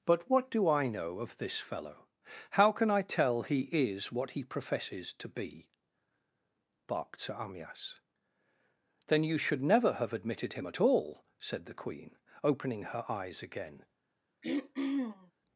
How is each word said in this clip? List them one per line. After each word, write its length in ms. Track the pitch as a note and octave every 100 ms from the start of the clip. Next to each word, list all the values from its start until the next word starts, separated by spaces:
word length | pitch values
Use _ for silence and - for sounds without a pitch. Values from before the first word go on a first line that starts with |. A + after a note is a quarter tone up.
But 220 | - E3+ -
what 220 | C4 C4
do 180 | A3+ F3+
I 200 | D3 C3+
know 320 | G#2 E2+ F#2
of 180 | A2+ -
this 220 | D#2 -
fellow? 480 | - F2+ D2+ - _ _ - - -
How 200 | - G#3+
can 180 | G#3+ A3
I 140 | G3+
tell 400 | F#3+ - C3+ A#2+
he 260 | - C#3+ C3
is 400 | E3 A#2+ G2 -
what 200 | A#2 C3
he 120 | C#3+
professes 720 | C3 C#3+ - C3+ - F#2+ F2
to 140 | - -
be?" 420 | - F2+ D2+ - _ _ _ _ _ _ _ _ _ _ _ -
barked 340 | F#2 - -
Sir 140 | -
Amyas." 640 | - G#2+ F#2 D#2 - - - _ _ _ _ _ _ _ _ _ _ -
Then 160 | D#3
you 140 | D#3 D#3
should 240 | - B2+
never 320 | C#3+ A#3 A3+
have 180 | - A#2
admitted 420 | A2 A2+ A2+ A#2+
him 120 | -
at 160 | F2 -
all," 420 | A3+ A#3 D2+ - _ _
said 300 | - G2 E2+
the 80 |
Queen, 420 | C#2+ - C#2+ C#2+ _ _ -
opening 380 | D3 C#3 C3+ A2
her 240 | F#2 A#2+ -
eyes 360 | G#2+ F#2 E2+
again. 420 | G2 G#2 E2 C#2+ - _ _ _ _ _ A3+ C#4 - C4 C4+ C#4 A#3+ F#3+ F3+ _ _